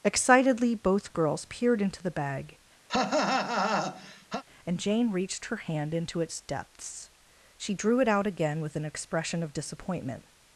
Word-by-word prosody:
Excitedly 250 +3 +6
both 200 -2 0
girls 160 0 0
peered 240 -3 +1
into 195 -2 -2
the 180 - -3
bag, 150 0 -5 2.1
and 175 +1 -2
Jane 225 +4 +2
reached 185 -1 -3
her 235 - -4
hand 155 -5 -4
into 165 +1 -3
its 165 - -4
depths. - - -9 0.5
She 205 - -4
drew 220 +7 +2
it 265 - +4
out 200 -1 +4
again 160 -6 -1
with 155 -1 -7
an 155 - -3
expression 165 +3 -3
of 155 -3 -7
disappointment. 155 -3 -7
180 Hz, 140 wpm, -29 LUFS, 160-215 Hz, 2.1 s, Excitedly